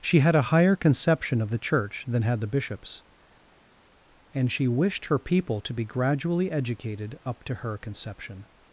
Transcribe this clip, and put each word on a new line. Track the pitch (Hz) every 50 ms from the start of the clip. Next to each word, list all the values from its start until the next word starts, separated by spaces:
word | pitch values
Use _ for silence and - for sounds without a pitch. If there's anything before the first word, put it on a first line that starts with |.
| -
She | - - 160
had | 131 165 160
a | 151 - -
higher | 160 165 175 190 196
conception | - - 160 131 - - 170 160 - - - 131 113
of | 113 104
the | 117 117
Church | - - 170 131 101 98 - - -
than | 123 117 120 107
had | 117 123 110
the | 113
Bishops, | 104 117 139 - - 107 - - - - - _ _ _ _ _ _ _ _ _ _ _ _ _ _ _ _ _ _ _ _ _ _ - _ _ _ -
and | 135 127 123
she | - - 139
wished | 123 120 127 170 202 - - -
her | - - 123
people | - - 180 185 180 - 113 104
to | - -
be | 120 117 113
gradually | 107 - 127 127 135 147 139 - 170 170 175 185 190
educated | 160 147 131 120 120 - - 113 104 101 107 104 123 - _
up | 131 120 _ -
to | - 123
her | - - 117 107 101
conception. | - 110 101 - - 110 101 - - - 98 95 107 _ _ _ _ _